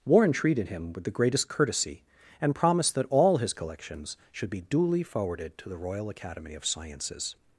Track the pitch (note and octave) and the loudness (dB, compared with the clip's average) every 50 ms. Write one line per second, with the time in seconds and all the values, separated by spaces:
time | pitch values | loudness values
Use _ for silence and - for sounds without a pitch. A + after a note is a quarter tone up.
0 | _ C3 D#3 A3 A3+ E3+ C#3 - - D#3 D#3+ B2 F#2+ - G2 E2+ E2 E2+ E2 - | _ 8 6 8 8 6 2 2 2 2 2 2 -2 -4 -6 -6 -6 -8 -8 -6
1 | F2+ A2 G2+ - A#2+ A#2+ A#2 A2 - _ - - D3 A#2 G2+ - - D#2 C#2+ - | -6 -4 0 2 2 2 2 0 -2 _ 0 0 0 2 2 -4 -4 -6 -8 -14
2 | _ _ _ _ - - - _ D#3+ C#3+ C#3 - - E3+ E3+ F3 D3+ - - C#3 | _ _ _ _ -20 -20 -8 _ 0 0 2 4 4 4 4 4 2 0 0 -2
3 | B2+ - C3+ C3+ E3 G3 F#3 C3 A2+ - - - - D#2+ D#2 - - - E2+ D2+ | -2 4 6 6 6 6 6 4 0 -4 -4 -6 -8 -8 -8 -12 -12 -12 -12 -12
4 | D2+ - - _ _ _ - - - F2 G#2+ F#2+ F2 _ C#3 D3+ F3 E3+ F3 F3 | -10 -12 -14 _ _ _ -10 -8 -6 -6 -6 -8 -4 _ 0 2 2 2 0 -2
5 | E3+ - - A2+ G2+ F2+ E2+ E2 E2 D#2+ _ - - G2 F#2 E2+ F2 F2+ F#2+ G2+ | -2 -4 -4 -4 -2 -2 -4 -6 -8 -12 _ -14 -12 -12 -10 -8 -6 -6 -6 -6
6 | G#2+ G#2+ G2 - - F2+ E2 E2 D#2+ D#2 D2+ D2 - - - D#2 D#2+ D#2+ D2 C#2 | -6 -8 -10 -10 -10 -12 -10 -10 -12 -12 -14 -8 -6 -6 -6 -6 -8 -14 -12 -10
7 | - - - - - - - _ _ _ _ | -10 -10 -10 -10 -10 -10 -10 _ _ _ _